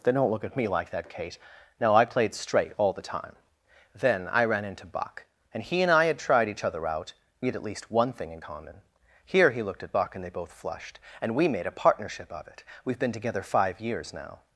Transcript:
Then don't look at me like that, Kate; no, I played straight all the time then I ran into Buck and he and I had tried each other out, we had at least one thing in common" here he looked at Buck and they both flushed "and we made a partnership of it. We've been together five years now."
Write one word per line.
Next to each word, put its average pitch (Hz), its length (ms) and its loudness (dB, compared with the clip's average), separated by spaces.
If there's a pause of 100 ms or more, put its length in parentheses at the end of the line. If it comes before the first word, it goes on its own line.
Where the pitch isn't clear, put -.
Then 127 120 4
don't 131 160 4
look 107 120 -2
at 101 140 -6
me 120 100 0
like 87 240 -2
that, 87 180 -6
Kate; - 280 -10 (420)
no, 113 140 6
I 110 120 10
played 117 280 0
straight - 440 0
all 101 160 2
the - 100 -10
time - 320 -8 (580)
then 101 360 0
I 117 160 4
ran 107 180 0
into 95 220 -10
Buck - 400 -8 (280)
and 110 80 -6
he 175 200 -2
and 180 100 4
I 160 140 6
had 156 120 0
tried 120 300 4
each 104 160 -8
other 85 240 -4
out, 80 240 -6 (300)
we 127 80 0
had 107 80 -6
at - 60 -10
least - 280 -10
one 117 220 2
thing 82 180 -10
in 80 100 -14
common" 76 380 -14 (480)
here 180 260 6
he 117 120 -4
looked 98 200 -6
at 87 120 -10
Buck 95 220 0
and 95 80 -8
they 90 60 -8
both 87 240 -10
flushed - 460 -10 (200)
"and 113 160 -4
we 165 140 2
made 92 160 -2
a 92 60 -4
partnership - 600 0
of 78 160 -10
it. - 160 -20 (220)
We've 127 140 -2
been 123 140 -2
together 107 280 -4
five 95 400 0
years 107 320 -6
now." 80 280 -14 (140)